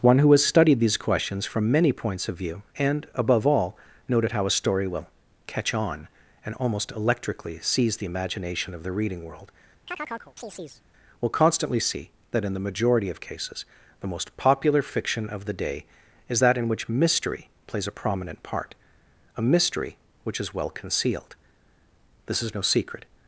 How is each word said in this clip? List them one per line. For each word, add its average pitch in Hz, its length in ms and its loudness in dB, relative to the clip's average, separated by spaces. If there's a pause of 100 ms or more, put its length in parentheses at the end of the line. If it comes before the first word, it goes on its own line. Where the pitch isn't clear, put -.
One 123 160 8
who 147 140 8
has 143 120 8
studied 156 360 6
these 110 180 2
questions 98 480 -2
from 110 240 0
many 147 240 4
points 95 340 -4
of 92 100 -6
view, 87 260 -6 (140)
and, 143 280 -2 (100)
above 113 320 4
all, 104 280 2 (320)
noted 113 220 2
how 101 160 0
a 98 40 0
story 98 360 0
will 85 240 -6 (380)
"catch - 260 -4
on," 85 320 -4 (400)
and 110 80 -8
almost 110 380 -4
electrically 107 680 -4
seize - 380 0
the 98 100 -8
imagination 90 680 -6
of 82 100 -12
the 90 80 -4
reading 95 320 -4
world, 80 260 -14 (1700)
will 120 120 0
constantly 151 480 4
see - 320 -4 (220)
that 107 120 0
in 98 80 -2
the 95 140 -4
majority 104 420 2
of 87 100 -8
cases - 460 -10 (360)
the 101 60 -6
most 87 300 -6
popular 143 460 4
fiction 110 440 -4
of 101 200 -8
the 101 80 -4
day 76 320 -4 (420)
is 120 140 2
that 123 180 6
in 117 100 0
which 113 220 -2
mystery 123 640 0 (160)
plays 101 180 -4
a 101 60 -6
prominent 95 500 -4
part, - 320 -6 (640)
a 113 40 -2
mystery 123 560 0 (260)
which - 160 -6
is 98 120 -6
well 76 180 -4
concealed. - 680 -4 (880)
This - 160 -4
is 110 140 -8
no 98 60 -4
secret. - 440 -2 (220)